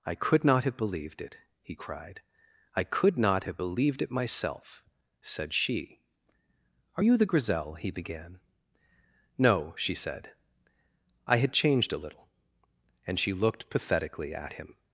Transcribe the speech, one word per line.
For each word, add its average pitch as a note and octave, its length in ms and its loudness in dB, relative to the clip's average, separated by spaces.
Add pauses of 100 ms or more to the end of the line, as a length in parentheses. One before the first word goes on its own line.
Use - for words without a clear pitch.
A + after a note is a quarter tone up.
"I F2 100 -4
could - 280 2
not C3 200 4
have C3 140 -4
believed F2 440 -4
it!" - 160 -12 (240)
he - 140 -14
cried. - 460 -12 (540)
"I F#2 80 0
could F#3 340 2
not G2 260 4
have - 160 -8
believed B2 440 0
it - 100 -4
myself," - 760 -4 (360)
said - 320 -6
she. - 460 -4 (960)
"Are - 80 2
you A#3 140 6
the G#3+ 80 6
Grizel" E2+ 500 0
he F#2 160 -4
began. E2 480 -10 (1000)
"No," F#2 380 4
she - 180 -4
said, C#2+ 360 -8 (960)
"I B2 100 4
had C3 160 2
changed C#3 400 2
a D2+ 40 -4
little," D#2 320 -14 (760)
and F#2 120 -2
she G2 140 0
looked G#2+ 360 0
pathetically D#2+ 680 -2
at D2 200 -10
him. - 220 -16 (160)